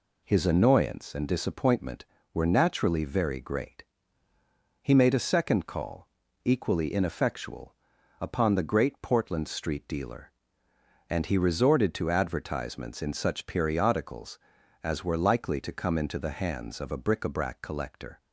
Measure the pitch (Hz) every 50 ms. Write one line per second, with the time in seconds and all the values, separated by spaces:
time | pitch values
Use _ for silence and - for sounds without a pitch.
0 | _ _ _ _ _ - 107 92 78 90 80 90 104 127 135 110 73 53 - -
1 | - - - 71 73 71 92 82 - - - - - 131 123 - - 64 62 -
2 | - _ _ _ _ _ _ 82 80 85 90 123 156 180 - - - 90 85 80
3 | 78 69 73 95 87 73 65 65 64 - 69 69 65 - _ - - _ _ _
4 | _ _ _ _ _ _ _ _ _ _ _ _ _ _ _ _ _ - 139 135
5 | 127 127 131 123 - - - 170 - - - 95 82 - - 78 62 50 50 92
6 | - _ _ _ _ _ _ _ _ 120 131 - - - 98 82 80 73 - 98
7 | 92 85 - - 139 117 - - - - 60 60 64 - _ _ _ _ _ _
8 | _ _ _ _ 95 90 - - 117 107 101 92 85 - 104 107 120 143 - _
9 | - - 127 117 110 - 90 80 78 - - - - 87 76 73 _ - 80 71
10 | 67 60 60 - - _ _ _ _ _ _ _ _ _ _ _ _ _ _ _
11 | _ _ 82 85 82 - 101 95 87 90 82 85 120 139 156 143 110 87 - -
12 | 90 80 85 92 98 82 85 76 - - 80 65 60 58 - - 60 58 57 -
13 | - 73 71 - - 90 82 - - - - 92 80 78 78 82 95 113 113 80
14 | 71 - 65 57 57 - - _ _ _ _ _ _ _ _ _ - 82 80 73
15 | - 87 82 82 87 98 117 120 - - 78 69 - - 71 - - 92 85 80
16 | 76 73 - 78 - 78 73 - 92 87 73 62 57 57 - - 69 65 76 67
17 | - 104 110 - - 80 69 80 71 64 65 _ - - 80 73 69 - _ _
18 | - 57 - _ _ _